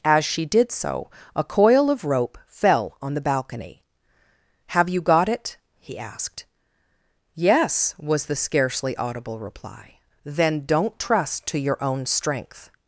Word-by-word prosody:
As 155 Hz, 0 st, +5 dB
she 165 Hz, +2 st, -1 dB
did 235 Hz, +9 st, +3 dB
so -, -, -5 dB, 0.3 s
a -, -, 0 dB
coil 245 Hz, +8 st, +5 dB
of 285 Hz, -8 st, -1 dB
rope 130 Hz, -5 st, -1 dB
fell -, -, +1 dB
on 140 Hz, +1 st, -6 dB
the 150 Hz, -, -3 dB
balcony. 135 Hz, -2 st, -5 dB, 0.8 s
"Have 175 Hz, 0 st, +2 dB
you 180 Hz, 0 st, -1 dB
got 170 Hz, +3 st, +4 dB
it?" 235 Hz, -, -4 dB, 0.2 s
he -, -, -13 dB
asked. -, -, -8 dB, 0.9 s
"Yes," -, -, +3 dB
was 150 Hz, -1 st, -2 dB
the 145 Hz, -, -3 dB
scarcely 135 Hz, -3 st, 0 dB
audible 120 Hz, -2 st, -7 dB
reply. 100 Hz, -2 st, -15 dB, 0.3 s
"Then 150 Hz, 0 st, 0 dB
don't 180 Hz, +10 st, 0 dB
trust 205 Hz, -, -1 dB
to 155 Hz, -, -2 dB
your 140 Hz, 0 st, -2 dB
own 135 Hz, -1 st, -3 dB
strength. -, -, -3 dB
150 Hz, 145 wpm, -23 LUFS, 135-175 Hz, 0.9 s, As